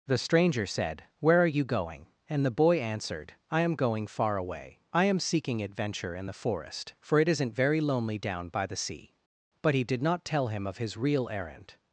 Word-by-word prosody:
The 130 -2 +3
stranger 165 - +3
said, 90 - -4 0.2
"Where 165 +3 +7
are 175 - +6
you 145 -3 +1
going?" 80 - -4 0.2
And 145 -3 0
the 130 - +2
boy 165 +7 +5
answered, 110 - -6 0.2
"I 160 0 +2
am 170 -1 +1
going 110 -7 0
far 105 0 -1
away. 90 -6 -8
I 170 +3 +5
am 195 -2 +3
seeking 140 -9 0
adventure 100 -3 -5
in 95 +2 -8
the 95 - -7
forest - - -5
for 150 - +3
it 155 +2 +5
isn't 140 -9 +1
very 145 +6 +3
lonely 120 -7 -1
down 90 -4 -5
by - - -2
the - - -10
sea." - - -6 0.5
But 155 -3 +3
he 130 - +3
did 130 0 -2
not 170 +3 0
tell 145 -4 0
him 105 -3 -5
of 95 - -6
his 110 -4 -5
real 135 -1 +1
errand. 95 -9 -9
125 Hz, 210 wpm, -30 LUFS, 100-155 Hz, 0.5 s, Where